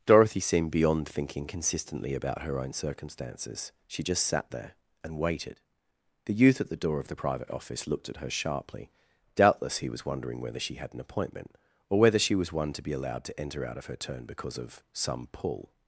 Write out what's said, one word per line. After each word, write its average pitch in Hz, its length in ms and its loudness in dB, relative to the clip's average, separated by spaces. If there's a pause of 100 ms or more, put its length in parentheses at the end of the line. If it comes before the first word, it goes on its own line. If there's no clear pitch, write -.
Dorothy 107 320 10
seemed 82 320 2
beyond 80 360 4
thinking 71 380 -6
consistently 78 680 -4
about 65 260 -4
her 69 180 -2
own 65 140 -6
circumstances; 67 960 -8 (160)
she - 140 -8
just 90 240 0
sat - 240 -2
there 55 240 -10 (300)
and 80 160 -6
waited. 82 420 -2 (640)
The 110 80 -2
youth 127 260 8
at - 100 -2
the 80 140 -6
door 76 160 0
of 67 80 -6
the 73 80 -8
private 65 380 -4
office - 340 -8
looked 73 240 -4
at - 80 -10
her 65 140 -8
sharply. - 600 -6 (440)
Doubtless 101 440 6
he 67 100 -6
was 58 160 -8
wondering 64 340 -6
whether 60 200 -8
she - 160 -6
had 67 180 -10
an 62 80 -12
appointment, - 500 -6 (380)
or 98 100 4
whether 107 200 8
she - 160 2
was 90 180 0
one 76 180 0
to 71 120 -8
be 73 100 -4
allowed 64 320 -6
to - 120 -10
enter 71 280 -6
out 60 120 -8
of 65 100 -14
her 64 100 -8
turn 64 280 -10
because 64 320 -10
of 60 360 -12
some 62 400 -4
"pull." 65 400 -6 (140)